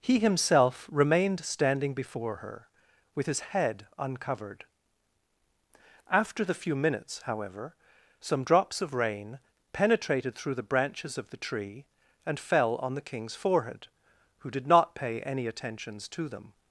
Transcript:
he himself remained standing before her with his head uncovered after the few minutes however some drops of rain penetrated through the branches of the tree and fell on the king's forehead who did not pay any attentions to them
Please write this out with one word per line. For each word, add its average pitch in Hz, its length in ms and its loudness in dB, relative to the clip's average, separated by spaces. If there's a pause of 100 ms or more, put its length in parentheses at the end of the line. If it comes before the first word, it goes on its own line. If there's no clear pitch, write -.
he 254 180 4
himself 170 720 4
remained 165 540 4
standing 139 480 0
before 117 440 -6
her 107 300 -14 (460)
with 143 140 -2
his 147 120 -2
head 113 460 -2 (140)
uncovered 123 680 -6 (1400)
after 214 340 2
the 175 120 0
few 156 200 -2
minutes 143 480 0
however 107 520 -6 (440)
some 135 240 -2
drops 175 380 4
of 151 140 -4
rain 110 460 -2 (320)
penetrated 160 640 2
through 131 180 -4
the 120 80 -4
branches 135 560 -2
of 110 120 -10
the - 80 -14
tree 107 480 -8 (400)
and 151 140 -4
fell 120 360 2
on 131 180 -4
the 135 80 -6
king's 113 340 -10
forehead 160 520 -2 (500)
who 139 120 -10
did 131 160 -6
not 170 280 6
pay 117 280 -6
any 135 240 -4
attentions 110 600 -10
to 160 220 -6
them 110 240 -14 (180)